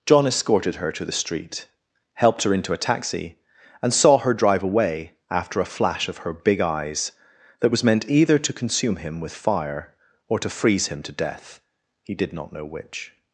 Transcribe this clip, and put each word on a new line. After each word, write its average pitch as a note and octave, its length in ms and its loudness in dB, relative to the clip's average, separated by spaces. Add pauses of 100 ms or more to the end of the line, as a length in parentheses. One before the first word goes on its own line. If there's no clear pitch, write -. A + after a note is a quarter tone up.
John C#3+ 200 6
escorted G2 500 0
her D#2+ 160 -4
to F2+ 140 -8
the - 60 -8
street, - 560 -8 (460)
helped - 300 2
her G2+ 100 2
into F#2+ 200 0
a E2 40 -2
taxi, - 600 -6 (440)
and B2 120 0
saw C#3+ 260 8
her B2+ 140 2
drive G2+ 300 4
away F#2 500 0 (160)
after F2+ 300 -2
a F2+ 60 0
flash - 440 -2
of F2+ 100 -10
her E2+ 140 -6
big F#2+ 260 0
eyes D2+ 520 -4 (500)
that A#2+ 100 -2
was A#2 140 0
meant A2+ 260 2
either D3+ 280 4
to C#3+ 160 -4
consume A2+ 420 -2
him E2 240 -8
with E2 140 -8
fire D2+ 600 -4 (340)
or A2 120 -2
to - 100 -4
freeze - 380 2
him D2 140 -8
to D2 100 -12
death; - 480 -8 (440)
he G2+ 100 -8
did - 180 -2
not D2+ 200 -10
know D2+ 140 -10
which. - 480 -14 (200)